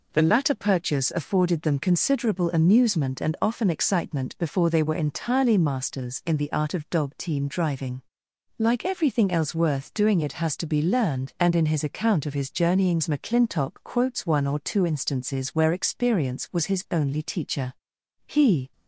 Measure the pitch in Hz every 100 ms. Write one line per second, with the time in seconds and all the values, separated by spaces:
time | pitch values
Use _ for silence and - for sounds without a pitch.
0 | _ - 160 233 - 247 208 185 - 143
1 | - - - 190 175 165 156 143 185 175
2 | - 269 233 185 170 165 165 226 240 165
3 | 135 131 160 160 208 - 202 160 - 185
4 | 165 139 131 - 165 190 170 160 151 156
5 | 151 - - 262 254 208 151 135 - 139
6 | 123 - - 151 143 156 151 175 - 170
7 | 143 - - 143 139 - 160 131 131 127
8 | _ _ _ _ _ - 220 240 370 381
9 | 294 - 196 170 156 160 165 139 - -
10 | 214 190 151 - 165 - 156 147 160 247
11 | 196 131 131 _ 175 170 156 156 147 -
12 | 226 185 147 139 135 - 170 190 185 165
13 | 160 147 - 240 240 160 135 - - 240
14 | 254 - - 151 139 147 - 208 175 151
15 | - 135 - 135 131 160 160 180 - -
16 | 247 208 131 127 - 175 - 190 - 165
17 | 143 139 - - - - 127 - _ _
18 | _ _ - 294 277 156 127 _